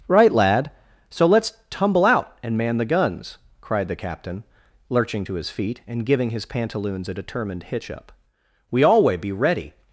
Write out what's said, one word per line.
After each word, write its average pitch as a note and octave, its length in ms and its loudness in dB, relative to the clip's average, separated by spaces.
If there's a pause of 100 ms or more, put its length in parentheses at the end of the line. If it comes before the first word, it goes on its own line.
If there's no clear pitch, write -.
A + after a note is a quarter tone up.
"Right, G#3 240 6
lad; A2 400 2 (380)
so - 160 2
let's G#3+ 320 2 (120)
tumble F#3+ 360 2
out - 360 0
and A2+ 160 -2
man A#2 200 0
the A#2 80 0
guns!" C#3 520 -2 (240)
cried G2+ 260 -2
the F2+ 80 -4
captain, F#2 480 -8 (460)
lurching A2+ 360 -2
to F#2+ 120 -6
his D#2+ 160 -6
feet G#2+ 360 -6
and A#2 200 -6
giving B2 240 0
his A2+ 160 -8
pantaloons G2+ 640 -6
a F#2+ 60 -8
determined G2 500 -8
hitch - 260 -8
up. - 220 -14 (580)
"We B2+ 140 4
alway E3 320 4
be G2 160 -6
ready! A2 420 -2 (180)